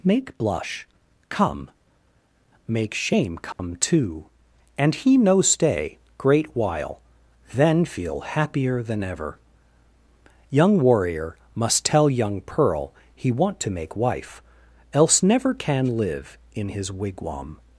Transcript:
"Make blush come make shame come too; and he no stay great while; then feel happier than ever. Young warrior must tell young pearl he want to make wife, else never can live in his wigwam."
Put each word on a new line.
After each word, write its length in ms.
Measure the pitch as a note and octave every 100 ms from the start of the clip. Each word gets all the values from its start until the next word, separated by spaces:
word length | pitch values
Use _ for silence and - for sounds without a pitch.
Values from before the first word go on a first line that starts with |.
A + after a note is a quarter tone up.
"Make 340 | F#3 A#3 C4 _
blush 500 | G#2+ E2+ - - - _ _ _ _
come 400 | - G3 C#2+ C#2 _ _ _ _ _ _ _ _ _ -
make 260 | A2+ A2
shame 440 | - - A3 G#2+ E2
come 380 | - - F2+
too; 500 | E2+ - E3 G#2+ D#2+ - _ _ _ _ -
and 180 | D3
he 220 | D3+ C4 C4+
no 240 | G3+ F#3+
stay 580 | - - D#3+ E2 D#2 - _ -
great 380 | C3+ D3 D#3
while; 460 | A#2+ G#2 E2 C#2 - _ _ _ _ _
then 320 | A#2 D#3+ D#3+
feel 360 | E3+ - E2+ C#2+
happier 600 | - D3+ D3+ C#3+ C3 B2+
than 220 | A2+ G#2+
ever. 360 | F#2 F2+ D2+ - _ _ _ _ _ _ _ _ _ _ _
Young 300 | C3+ F#3 G3+
warrior 580 | B2+ A2+ F2+ D#2+ D#2+ - _
must 320 | - A2 -
tell 240 | - D3+ D3+
young 320 | B2 G#2 G2+
pearl 520 | - - B2+ D#2 C#2 _ _
he 180 | _ C3
want 300 | A#2+ F#3+ F#3
to 100 | -
make 260 | F2 D#2+ G2
wife, 460 | A#2+ D#2 - - _ _ _ _ _
else 280 | C#3 D#3 -
never 320 | F#3 B3 C4
can 440 | - - C3+ C3 A2+
live 400 | G2+ C#2+ - - _
in 160 | - G2+
his 220 | G2+ F#2+
wigwam." 680 | F#2+ G2+ F#2 E2 C#2+ C#2 D#2+ _